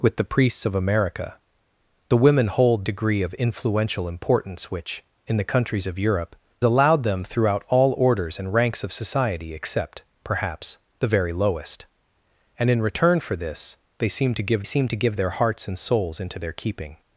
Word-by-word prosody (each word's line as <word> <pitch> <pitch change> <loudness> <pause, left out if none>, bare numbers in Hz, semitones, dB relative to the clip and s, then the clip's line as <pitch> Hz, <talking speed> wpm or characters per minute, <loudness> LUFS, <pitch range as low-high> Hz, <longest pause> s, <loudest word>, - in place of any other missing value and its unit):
With - - +2
the - - -3
priests 130 -4 +3
of 110 - -1
America, 100 0 -1 0.7
the 120 - +6
women 135 -1 +6
hold 115 0 +3
degree 110 -1 -1
of 90 0 -4
influential 110 -6 -1
importance 90 +1 -1
which, - - -7 0.2
in 115 - -1
the 100 - -2
countries 110 -6 0
of 95 0 -6
Europe, 95 -5 -1 0.3
allowed 135 +5 +5
them 95 -5 -1
throughout 100 0 0
all 130 +1 +5
orders 100 -11 +1
and 95 +2 -6
ranks 115 0 +2
of 100 - -6
society, 100 - 0
except, 80 - -2 0.2
perhaps, - - -2 0.2
the 130 - 0
very 100 -6 +1
lowest; 100 +5 -1 0.7
and 120 +1 +3
in 120 -2 +2
return 170 +11 +3
for 100 -10 -5
this 85 -1 -4 0.2
they - - 0
seem 130 -3 +3
to 110 -3 -4
give 110 -3 0
seem 135 +5 +1
to 115 -3 -4
give 115 -4 +1
their 95 -2 -1
hearts 115 +3 0
and 95 -2 -5
souls 95 -10 0
into 90 -1 -7
their 80 -2 -7
keeping. 80 -8 -8
110 Hz, 180 wpm, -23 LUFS, 95-120 Hz, 0.7 s, the